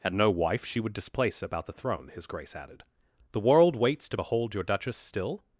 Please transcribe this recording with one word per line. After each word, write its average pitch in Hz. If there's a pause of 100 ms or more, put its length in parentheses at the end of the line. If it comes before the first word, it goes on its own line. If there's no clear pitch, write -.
"And 92
no 107
wife 85
she -
would 110
displace -
about 87
the -
throne," 78
his -
Grace 78
added. 69 (480)
"The 110
world 151
waits 127
to 110
behold 117
your 95
Duchess 104
still?" 110 (140)